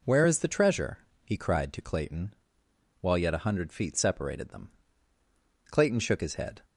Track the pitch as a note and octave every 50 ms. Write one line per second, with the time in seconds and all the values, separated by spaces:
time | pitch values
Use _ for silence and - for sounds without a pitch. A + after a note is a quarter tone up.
0 | _ A#2+ B2+ C#3+ D#3+ E3+ D#3 - - E3 - - G3+ G3+ - - D2+ - - -
1 | _ _ _ _ _ - A2 - - - F2 D#2 C#2+ D2 - - - - - E2
2 | D2+ - - E2 F2+ G2+ - _ _ _ _ _ _ _ _ _ _ _ _ _
3 | - F2+ F2+ F2+ F2 E2 D#2+ E2 - A2 G2+ F#2 F2 D#2 - - G#2 D2+ - -
4 | - G2+ - - C#2+ C#2 C#2+ - - - - - - - _ _ _ _ _ _
5 | _ _ _ _ _ _ _ _ _ _ _ _ _ - - - - - A#2 A#2
6 | - - G#2+ - G2 D#2 - - - - - - _ _ _